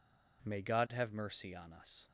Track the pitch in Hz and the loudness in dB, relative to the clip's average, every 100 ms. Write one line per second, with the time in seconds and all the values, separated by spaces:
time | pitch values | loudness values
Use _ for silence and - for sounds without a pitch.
0 | _ _ _ - 107 101 101 113 120 123 | _ _ _ -10 -2 -2 4 4 6 4
1 | 120 107 104 - 98 90 85 82 - - | 0 0 -2 -4 -6 -8 -10 -14 -12 -12
2 | - | -12